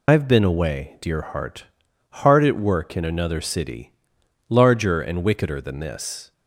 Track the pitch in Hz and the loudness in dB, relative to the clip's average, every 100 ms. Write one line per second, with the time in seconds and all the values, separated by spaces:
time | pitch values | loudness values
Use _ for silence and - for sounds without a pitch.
0 | - 151 135 120 98 85 82 69 - - | 4 4 6 4 4 2 0 -2 -8 -10
1 | 85 80 - - 64 - - _ _ _ | -6 -6 -6 -8 -10 -12 -20 _ _ _
2 | _ - 143 147 147 110 104 87 78 92 | _ -6 2 2 2 0 0 -2 -4 -6
3 | 82 85 85 80 - 90 69 58 - _ | -4 -4 -4 -4 -4 -6 -6 -10 -16 _
4 | _ _ _ _ _ 117 127 117 104 82 | _ _ _ _ _ 4 6 4 2 0
5 | 64 87 92 104 87 71 67 69 76 - | -2 -2 0 0 -2 -4 -8 -8 -10 -10
6 | - - - _ | -12 -12 -18 _